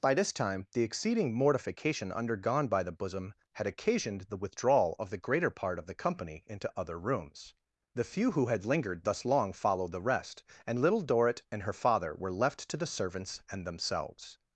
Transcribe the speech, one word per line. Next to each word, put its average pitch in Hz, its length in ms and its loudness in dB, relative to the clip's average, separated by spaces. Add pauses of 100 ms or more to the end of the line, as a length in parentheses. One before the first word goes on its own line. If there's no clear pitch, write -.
By 135 140 4
this 196 180 2
time, 95 400 -2
the 123 80 2
exceeding 156 540 0
mortification 127 760 2
undergone 117 560 0
by 101 140 4
the 90 100 -4
Bosom 95 440 -6 (160)
had 101 160 -4
occasioned 110 640 0
the 101 80 -6
withdrawal 101 600 2
of 98 140 -6
the 98 100 -6
greater 147 300 0
part 90 260 -4
of 82 80 -10
the 90 80 -10
company 90 540 -6
into - 280 -6
other 90 240 -4
rooms. 87 540 -6 (400)
The 120 160 -4
few 233 220 0
who 135 160 2
had 107 180 0
lingered 107 380 0
thus - 220 0
long 120 280 2
followed 92 380 2
the 90 100 -6
rest, 113 420 -2 (220)
and 120 160 0
Little 202 200 4
Dorrit 120 500 4
and 104 100 -4
her 98 120 -2
father 87 420 2
were 92 160 -4
left 113 380 0
to - 80 -2
the 156 100 -4
servants 95 640 -4
and 92 160 -6
themselves. 85 720 -6 (160)